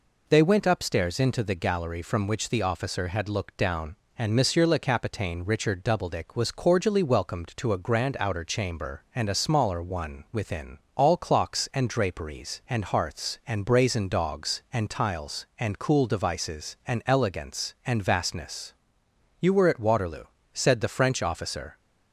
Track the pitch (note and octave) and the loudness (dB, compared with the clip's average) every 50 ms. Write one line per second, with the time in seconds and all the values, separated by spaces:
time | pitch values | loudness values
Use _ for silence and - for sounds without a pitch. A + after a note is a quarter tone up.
0 | _ _ _ _ _ _ D3+ D3+ D#3+ E3 G#3 G#3 - F#3 F3 - - - - A2+ | _ _ _ _ _ _ 6 6 8 8 4 4 4 2 2 2 0 0 2 2
1 | F2+ F2 F2+ - C3 C3 - - G#2+ F#2+ G2 F2 - G2 F2+ F2 E2+ E2 E2+ E2+ | 2 2 2 2 2 2 2 0 -2 -2 -2 0 0 0 0 0 -2 -4 -6 -6
2 | E2 - - A2 G2+ G2 A2 G#2+ - - - A2+ F#2+ F#2 F2 - - F#2+ - - | -4 -2 0 0 0 0 -2 -2 -2 -2 -2 0 0 0 -2 -2 -6 -6 -4 -4
3 | F2+ F2 F2 A2 G2 G#2 G#2 G2+ - - _ - A2 F#2 F2 D#2+ D#2+ D#2 F#2+ _ | -4 -2 -2 -2 -2 0 -2 -2 -4 -4 _ -2 0 0 0 -2 -6 -8 -12 _
4 | _ _ _ - A#2+ G#2 A2 B2 C3 - - E3+ E3 E3 D#3+ C3+ - - B2 A2+ | _ _ _ -4 -2 0 2 2 2 4 4 4 4 4 4 2 2 0 0 0
5 | - G#2+ - - G2 F2 E2+ F2 F2+ G2 A2 - - A#2 G2 F2 - A#2+ A2 G2+ | -2 -6 -6 -4 -4 -4 -4 -4 -2 -2 -2 0 0 -2 -2 0 0 0 0 0
6 | F#2 F2 F2 E2 D#2+ - - A#2+ A#2 - - - - F3 F3 F#3 F3 A3 G3+ G3+ | -2 -6 -6 -8 -10 -6 -4 -2 -2 -2 -4 0 4 4 4 4 4 2 2 2
7 | F3+ B2+ B2 G#2 F#2 - - F2 E2+ - - - - A#2 G2+ F2+ F2+ - A#2 A2 | 2 4 2 2 2 0 -6 -8 -8 -10 -10 -6 -2 -2 -2 -2 0 0 0 0
8 | B2 C#3 - - G2+ G2+ F2 E2+ D#2+ - - - G#2 F2+ E2+ D#2 D2+ C2+ C#2 - | 0 -2 -2 -2 -2 -2 -2 -4 -4 -4 -4 -4 -2 -4 -4 -6 -8 -8 -8 -12
9 | _ _ _ B2+ A2 G2+ F#2+ - - - D#3 D3 B2+ G2+ F2 E2+ E2+ F2+ F#2 F2+ | _ _ _ -2 -2 0 0 0 0 2 2 2 2 2 0 -2 -4 -4 -4 -4
10 | D#2+ D2+ C#2+ C#2 - _ - A2 F#2+ - G2 D#2+ C#2 B1+ B1 - _ _ _ - | -4 -6 -10 -14 -16 _ -4 -4 -4 -2 -6 -8 -8 -12 -16 -18 _ _ _ 2
11 | C#3 D3+ F3 - - - C#3 A2+ F#2 - - - - - - C3+ C3 A2+ - A#2+ | 4 4 4 2 2 2 2 2 2 0 -4 -6 -6 -4 -2 -2 -2 0 0 0
12 | G#2 F#2 - - E2 D#2 D2 C2 - - - - _ - B2+ A2+ F#2+ - - A2 | 0 -2 -2 -6 -10 -10 -10 -12 -12 -12 -12 -14 _ -4 -4 -4 -2 0 0 0
13 | F2 D2+ - - - - - - _ - A#2 G2+ G2 - A#2+ B2+ C3 B2 - A#2 | 0 0 -6 -8 -8 -8 -8 -8 _ -4 -4 -4 2 4 4 6 6 4 2 0
14 | G2 F#2 A2 F#2+ E2 D#2 D2 D2 D2+ - - - _ _ - A#2+ G#2+ G2+ - - | -2 0 0 0 0 -2 -4 -6 -6 -6 -6 -6 _ _ -2 -2 -2 -2 -2 -2
15 | A#2+ G#2 F2+ D#2+ D2 C#2 - - - _ _ - A#2+ G#2+ F#2+ _ - - D3+ C#3+ | -2 -2 -2 -4 -8 -8 -10 -12 -12 _ _ -6 -4 -4 -4 _ 0 2 4 4
16 | C3 G#2 A#2 F#2+ A2 F2+ E2+ D#2+ - - E2 D2+ - - - _ _ - B2 A2 | 4 2 0 0 0 -2 -2 -2 -4 -6 -8 -8 -10 -12 -14 _ _ -4 -4 -2
17 | - - C3+ C3+ B2 G2 - E2+ C#2+ C2+ - - - - - _ _ - B2 A2 | 2 2 2 2 2 0 -2 -4 -10 -8 -8 -8 -8 -8 -10 _ _ -2 -2 0
18 | F#2 A#2 G2+ F2+ E2+ - - F#2 - - - - - - _ _ _ _ _ _ | 2 2 2 2 0 -4 -6 -6 -10 -10 -12 -12 -14 -14 _ _ _ _ _ _
19 | _ _ _ _ _ _ _ _ - F3 F#3+ G3 F#3+ E3 - - G#2+ G#2+ A2+ G#2+ | _ _ _ _ _ _ _ _ 2 4 4 6 4 4 4 4 2 2 4 4
20 | F#2+ E2+ D#2 - - - _ _ _ _ _ - - - B2+ A2+ - G2+ - - | 2 -2 -6 -10 -14 -16 _ _ _ _ _ 2 4 4 4 4 0 -4 0 2
21 | C3 C3 C3 - - - E2+ - - - - - - - - _ _ _ _ _ | 2 2 2 0 0 -2 -2 -2 -6 -8 -6 -8 -10 -12 -16 _ _ _ _ _
22 | _ _ | _ _